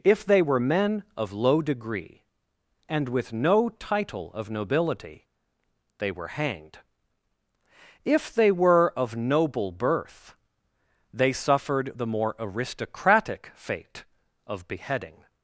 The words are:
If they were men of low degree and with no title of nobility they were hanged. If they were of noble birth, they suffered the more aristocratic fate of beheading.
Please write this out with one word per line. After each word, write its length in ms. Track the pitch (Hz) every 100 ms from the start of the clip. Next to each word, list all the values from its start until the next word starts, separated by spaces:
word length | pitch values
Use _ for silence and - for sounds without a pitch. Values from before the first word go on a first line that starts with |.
If 220 | 196 208
they 160 | - 202
were 180 | 156 127
men 440 | 123 170 208 214 -
of 160 | - 104
low 300 | 101 123 156
degree 600 | 151 127 113 104 - - _ _ _ _ _ _ -
and 180 | 156 131
with 240 | 123 117
no 380 | 113 147 214 233
title 640 | - - 208 208 101 82
of 160 | 104 107
nobility 760 | 110 98 143 170 123 80 78 _ _ _ _ _ _ _ _
they 100 | 101
were 200 | 90 82
hanged. 500 | - 151 85 78 - _ _ _ _ _ _ _ _ _ _ - _
If 300 | - 302 -
they 180 | - 214
were 400 | 180 180 175 170 -
of 180 | 120
noble 560 | 113 120 147 160 123 98
birth, 640 | 87 123 156 - - - _ _ _ _ _ _ _ _
they 180 | 113 131
suffered 600 | 127 - 139 - 135 131
the 140 | 117 117
more 280 | 110 110 -
aristocratic 1120 | 110 95 127 - - - 185 214 165 95 -
fate 520 | - - 92 - - - _ _ _ -
of 200 | 101 90
beheading. 560 | 95 - 131 85 80 _ _